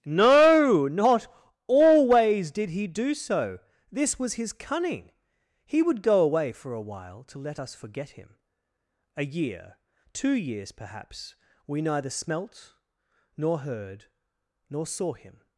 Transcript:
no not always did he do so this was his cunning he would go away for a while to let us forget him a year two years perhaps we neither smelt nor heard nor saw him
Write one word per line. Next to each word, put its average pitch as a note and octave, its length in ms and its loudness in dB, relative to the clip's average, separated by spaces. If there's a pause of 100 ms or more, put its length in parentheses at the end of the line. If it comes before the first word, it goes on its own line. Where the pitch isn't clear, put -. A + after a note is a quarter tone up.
no B3+ 800 6
not G#3+ 400 2 (400)
always A#3+ 840 6
did G3+ 220 -6
he G3+ 160 -6
do A3 260 -4
so C3 460 -4 (320)
this C4+ 260 -4
was B3+ 160 -6
his A3+ 180 -8
cunning D4 600 -8 (520)
he D#4 200 -2
would D#4 180 -2
go G3+ 220 4
away D3+ 300 0
for B2+ 200 -12
a A2 80 -8
while G2 440 -14
to - 120 -20
let D3 240 -12
us C3 160 -14
forget C3 360 -14
him G2+ 260 -20 (800)
a C#3+ 80 -4
year B2 520 -8 (360)
two C4+ 220 -2
years A#2+ 360 -6
perhaps - 640 -18 (320)
we D3 140 -6
neither D3 280 -4
smelt - 680 -10 (640)
nor D#3 220 -2
heard G#2+ 460 -12 (640)
nor D3+ 180 -8
saw F3 260 -8
him - 280 -20 (160)